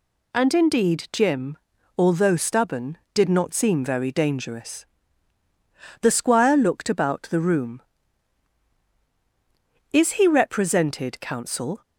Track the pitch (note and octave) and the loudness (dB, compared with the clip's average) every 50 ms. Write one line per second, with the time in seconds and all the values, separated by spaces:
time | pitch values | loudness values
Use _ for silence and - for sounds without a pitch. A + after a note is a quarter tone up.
0 | _ _ _ _ _ _ - A#3+ B3+ C4 - F4 E4+ D#4 D4+ B3+ G3 F3 E3+ D#3+ | _ _ _ _ _ _ -2 0 0 2 4 4 4 4 2 2 2 0 0 -2
1 | - - - - A3 F#3 C#3+ C3 B2+ C#3 D3+ _ _ _ _ _ _ _ _ - | -4 -10 -2 0 0 0 0 -2 -6 -10 -12 _ _ _ _ _ _ _ _ 2
2 | E3+ F#3 F3+ E3 G3+ G3+ F3+ D#3 - - - A3 A3+ F3+ C#3+ B2 A#2+ C3+ E3 _ | 2 2 4 4 2 2 2 0 -2 0 0 0 0 0 -4 -8 -8 -10 -12 _
3 | _ _ _ G#3 G3 F#3 F3+ F3+ F3 - - - - A3+ F3+ D3 B2+ C3+ C3 B2+ | _ _ _ 0 2 2 2 0 0 -2 -4 -2 0 0 0 0 0 -2 -2 -2
4 | B2+ C3 C#3 - D#3 D3 C#3+ C3 - B2+ A#2 A#2 - - - - - _ _ _ | -4 -2 -2 0 0 0 -2 -4 -8 -10 -12 -14 -14 -16 -18 -18 -20 _ _ _
5 | _ _ _ _ _ _ _ _ _ _ _ _ _ _ _ _ - - - _ | _ _ _ _ _ _ _ _ _ _ _ _ _ _ _ _ -20 -20 -14 _
6 | - A#3 - - _ B3 A#3 A3+ A#3+ C4 D4 D4 A#3+ F#3 - - - - G3 - | 0 0 0 2 _ 2 4 4 4 4 4 4 2 2 0 -2 -4 -6 -2 -2
7 | D#3 C#3 C#3 - - - F3 E3+ D#3+ F3+ F3 D3+ B2 A#2 A#2 B2+ _ _ _ _ | -2 -2 -2 -6 -6 -4 -4 -2 0 0 -2 -2 -2 -6 -12 -16 _ _ _ _
8 | _ _ _ _ _ _ _ _ _ _ _ _ _ _ _ _ _ _ _ _ | _ _ _ _ _ _ _ _ _ _ _ _ _ _ _ _ _ _ _ _
9 | _ _ _ _ _ _ _ _ _ _ _ _ _ _ _ _ _ _ - D4 | _ _ _ _ _ _ _ _ _ _ _ _ _ _ _ _ _ _ 0 2
10 | E4 - - - G4 F4 D#4 C4+ A#3 - - - G3 E3+ - F#3 D#3+ D3 - - | 2 2 2 2 2 4 4 4 2 0 -2 -4 -2 0 2 0 0 0 -2 -6
11 | C3 B2+ - - - - C#3 A#2+ A#2+ - - - B2 C3 F#3+ - _ _ _ | -8 -8 -8 -10 -10 -10 -10 -8 -8 -8 -8 -6 -6 -8 -8 -10 _ _ _